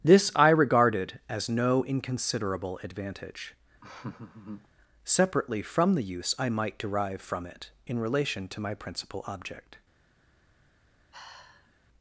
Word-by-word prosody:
This 195 +6 +8
I 150 +1 +9
regarded 120 - +4
as 105 -4 -4
no 125 +2 +1
inconsiderable 115 -8 -3
advantage, 100 -1 -11 1.5
separately 140 - +1
from 175 +3 +2
the 140 - -1
use 90 -3 -3
I 130 -1 -2
might 110 -3 -3
derive 100 -3 -4
from 90 0 -7
it 90 - -16 0.2
in 120 - -4
relation 115 -4 -2
to 105 - -10
my 105 0 -5
principal - - -9
object. - - -12
115 Hz, 110 wpm, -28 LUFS, 100-135 Hz, 1.5 s, I